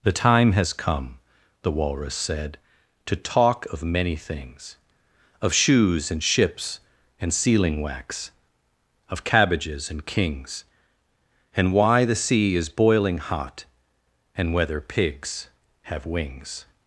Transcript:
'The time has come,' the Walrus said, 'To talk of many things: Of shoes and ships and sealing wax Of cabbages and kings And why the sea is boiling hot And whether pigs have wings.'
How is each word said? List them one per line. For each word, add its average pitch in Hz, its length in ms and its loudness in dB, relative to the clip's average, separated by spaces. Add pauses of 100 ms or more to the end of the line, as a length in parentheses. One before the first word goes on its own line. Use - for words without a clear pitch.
'The 101 80 4
time 117 440 4
has 92 180 2
come,' 67 480 -6 (440)
the 82 80 0
Walrus 71 420 -4
said, 76 440 -6 (480)
'To - 100 -2
talk - 500 0
of - 160 -10
many 85 340 -2
things: 67 640 -14 (640)
Of 95 120 0
shoes 98 580 4
and 78 100 -4
ships - 580 0 (400)
and 85 140 -2
sealing 87 480 2
wax 69 480 -10 (760)
Of - 160 -8
cabbages 85 680 0
and 78 160 -10
kings 76 600 -4 (920)
And 92 180 2
why 117 320 6
the 113 100 0
sea 101 400 2
is 80 140 -2
boiling 107 480 2
hot 76 480 -8 (720)
And 85 180 -2
whether 78 260 0
pigs - 680 -4 (360)
have 78 220 -8
wings.' 73 600 -8 (200)